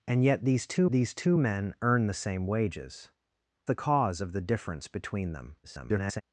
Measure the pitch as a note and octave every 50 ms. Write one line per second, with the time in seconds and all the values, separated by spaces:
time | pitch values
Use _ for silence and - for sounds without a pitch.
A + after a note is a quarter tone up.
0 | _ - B2 B2+ B2+ C3+ C#3 F2+ G#2+ C3+ C3 A#2+ - - - - F#3 D3+ A#2 B2+
1 | B2 - - - - F3+ F3 E3 C#3 A2+ G2+ G2 G2 G2 - _ A#2 A#2+ B2 A#2+
2 | A2+ G#2 F#2+ - - G#2 F#2+ F#2 F#2 F#2 G#2+ A2+ A2 F#2+ - - C2 C2 - -
3 | - - _ _ _ _ _ _ _ _ _ _ _ - B2+ - - D3+ D3 C#3+
4 | B2+ G2+ F2+ E2 G2 F2+ F2 G2 F2+ F2+ A#2 G#2+ - - E2+ C#2+ - - - G#2
5 | - - - G2+ F#2+ F2 D#2+ C#2 A#1+ B1 D2+ _ _ - - C#2 C2 B1 G#2+ F#2+
6 | F#2+ G2+ - G#2+ _ _